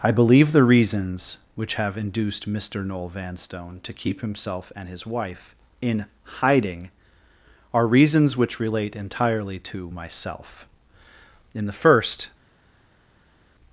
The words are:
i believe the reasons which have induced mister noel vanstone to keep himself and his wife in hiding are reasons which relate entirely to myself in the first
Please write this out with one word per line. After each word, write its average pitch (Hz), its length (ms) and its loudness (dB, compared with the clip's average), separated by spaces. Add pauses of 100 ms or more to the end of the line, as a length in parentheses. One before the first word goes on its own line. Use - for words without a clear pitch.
i 117 80 4
believe 123 400 6
the 151 120 6
reasons 104 720 2 (160)
which - 220 -6
have 101 200 -4
induced 104 520 -6
mister 104 360 -6
noel 92 260 -8
vanstone 90 760 -12
to - 100 -12
keep - 280 -6
himself 101 540 -8
and 95 140 -12
his 90 160 -14
wife 110 480 -8 (260)
in 110 260 -2 (340)
hiding 98 500 2 (840)
are 117 140 4
reasons 143 500 6
which 123 240 0
relate 110 360 -2
entirely 104 640 -2
to 90 360 -10
myself - 720 -12 (840)
in 107 140 -4
the 101 60 -6
first - 560 2 (1400)